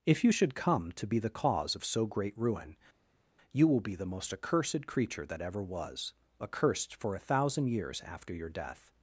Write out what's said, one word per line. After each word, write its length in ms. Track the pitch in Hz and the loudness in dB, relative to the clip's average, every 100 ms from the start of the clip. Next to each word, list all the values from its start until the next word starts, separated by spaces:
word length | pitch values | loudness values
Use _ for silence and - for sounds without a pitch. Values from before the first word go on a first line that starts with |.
If 200 | - 151 | 4 6
you 80 | 233 | 6
should 260 | - 165 | 6 2
come 380 | - - 139 85 | 2 0 0 -2
to 160 | - 104 | -6 -2
be 100 | 113 | 0
the 100 | 107 | 0
cause 460 | - 147 90 76 | 0 2 2 0
of 100 | - | -4
so 220 | - 113 110 | -2 0 0
great 320 | 110 101 113 | 0 -4 0
ruin, 400 | 117 98 73 - - _ _ _ _ _ _ | 0 0 -6 -18 -20 _ _ _ _ _ _
you 120 | 131 160 | 4 6
will 140 | 131 | 6
be 160 | 98 92 | 2 -4
the 160 | 92 | -4
most 220 | 92 - | -4 -6
accursed 520 | 98 - 170 156 156 - | -6 0 0 2 -2 -2
creature 400 | - 117 - 76 | 0 0 -2 -8
that 140 | 82 | -6
ever 240 | 87 101 | -4 -4
was, 500 | 92 90 76 64 - _ _ _ | -6 -6 -6 -8 -10 _ _ _
accursed 520 | 117 - 147 - - | -10 2 2 2 -4
for 220 | - 110 95 | -6 -6 -6
a 100 | - | 0
thousand 420 | 135 143 151 131 | 2 2 2 0
years 340 | 117 71 - | 0 -2 -8
after 320 | - 85 - | -10 -12 -10
your 160 | 85 82 | -8 -6
death. 420 | 85 65 62 - _ | -6 -8 -10 -18 _